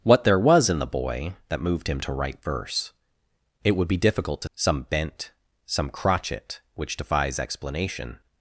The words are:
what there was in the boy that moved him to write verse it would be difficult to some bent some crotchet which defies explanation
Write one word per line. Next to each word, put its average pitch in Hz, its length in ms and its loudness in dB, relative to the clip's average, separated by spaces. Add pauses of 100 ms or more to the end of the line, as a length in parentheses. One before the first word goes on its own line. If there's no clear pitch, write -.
what 117 200 6
there 98 160 6
was 143 280 6
in 85 120 2
the 65 80 -2
boy 64 460 -4 (160)
that 69 120 -4
moved 85 260 -2
him 71 140 -2
to 73 120 -4
write 67 300 -6
verse - 480 -6 (720)
it 104 120 4
would 90 120 0
be 92 100 0
difficult 87 440 0
to - 160 -10
some 71 280 0
bent - 500 -4 (320)
some - 240 -4
crotchet - 720 -4 (140)
which 76 200 -6
defies 69 420 -2
explanation 69 840 -6 (200)